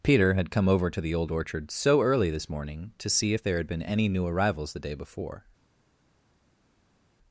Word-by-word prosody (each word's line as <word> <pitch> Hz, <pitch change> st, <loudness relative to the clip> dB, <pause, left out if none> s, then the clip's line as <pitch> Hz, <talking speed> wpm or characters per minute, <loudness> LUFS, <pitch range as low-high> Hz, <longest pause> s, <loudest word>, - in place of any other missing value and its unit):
Peter 95 Hz, -10 st, +6 dB
had 95 Hz, -4 st, -1 dB
come 100 Hz, -3 st, +1 dB
over 95 Hz, -2 st, +3 dB
to -, -, -6 dB
the 80 Hz, 0 st, -3 dB
Old 85 Hz, -1 st, -2 dB
Orchard 80 Hz, -1 st, -5 dB
so 145 Hz, +1 st, +4 dB
early 130 Hz, -10 st, +3 dB
this 80 Hz, +1 st, -6 dB
morning 75 Hz, +5 st, -9 dB
to 105 Hz, -, -7 dB
see 105 Hz, +3 st, +4 dB
if 110 Hz, -, -1 dB
there 95 Hz, -4 st, 0 dB
had 85 Hz, -2 st, -3 dB
been 85 Hz, 0 st, -5 dB
any 105 Hz, +3 st, 0 dB
new 95 Hz, -2 st, -1 dB
arrivals 85 Hz, -3 st, -1 dB
the -, -, -9 dB
day 75 Hz, -, -8 dB
before. 75 Hz, -, -11 dB
90 Hz, 195 wpm, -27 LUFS, 80-105 Hz, -, Peter